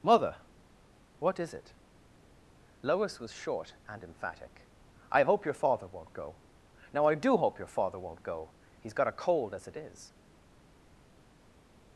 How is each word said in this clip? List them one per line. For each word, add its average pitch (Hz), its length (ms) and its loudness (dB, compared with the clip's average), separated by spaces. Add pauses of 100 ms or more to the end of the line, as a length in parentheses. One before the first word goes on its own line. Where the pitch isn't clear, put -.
"Mother, 170 340 6 (800)
what 185 200 0
is 170 140 -6
it?" - 220 -16 (1040)
Lois 180 380 0
was 117 120 -12
short 95 440 -8 (120)
and 104 160 -12
emphatic. 85 640 -10 (440)
"I 143 120 8
hope 202 220 4
your 151 80 0
father 120 340 0
won't 85 260 -14
go. 78 240 -10 (560)
Now 147 120 2
I 151 100 6
do 220 220 4
hope 135 220 2
your 92 80 -8
father 98 320 -2
won't 85 240 -12
go. 82 280 -8 (280)
He's 110 140 -14
got 135 140 2
a 113 40 -2
cold 139 420 -2
as 92 140 -12
it - 100 -12
is." - 360 -16 (1800)